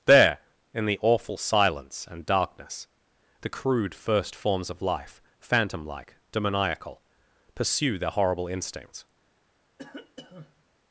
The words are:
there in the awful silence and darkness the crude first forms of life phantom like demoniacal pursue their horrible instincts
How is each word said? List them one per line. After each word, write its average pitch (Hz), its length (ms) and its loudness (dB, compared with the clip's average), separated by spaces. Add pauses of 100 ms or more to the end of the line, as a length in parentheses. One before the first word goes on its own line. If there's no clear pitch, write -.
there 107 320 8 (340)
in 110 140 -2
the 101 140 0
awful 110 360 2
silence 82 720 0
and 85 160 -12
darkness - 640 -2 (540)
the 117 80 -8
crude 120 440 -2
first - 420 -2
forms 95 360 -2
of 85 100 -10
life 85 400 -4 (200)
phantom 98 440 -2
like 71 320 -14 (140)
demoniacal 98 720 -2 (540)
pursue 120 420 -2
their 82 120 -4
horrible 90 360 0
instincts - 640 -10 (1800)